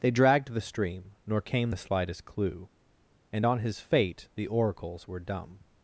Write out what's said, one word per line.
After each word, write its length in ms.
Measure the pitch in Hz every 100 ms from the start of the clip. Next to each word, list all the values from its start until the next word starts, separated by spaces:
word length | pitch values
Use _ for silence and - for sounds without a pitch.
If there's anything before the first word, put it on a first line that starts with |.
They 100 | 127
dragged 420 | 117 131 143 135
the 80 | 113
stream, 540 | - - 95 92 95 -
nor 160 | - 107
came 300 | - 127 120
the 100 | 98
slightest 480 | - 95 90 87
clue, 440 | - - 98 87 90 _ _ _ _ _ _
And 120 | 107
on 160 | 117 123
his 220 | 110 104
fate 480 | - 147 95 - -
the 120 | - 104
oracles 600 | 113 110 92 85 85 -
were 120 | 90
dumb. 460 | 90 95 - 95 - _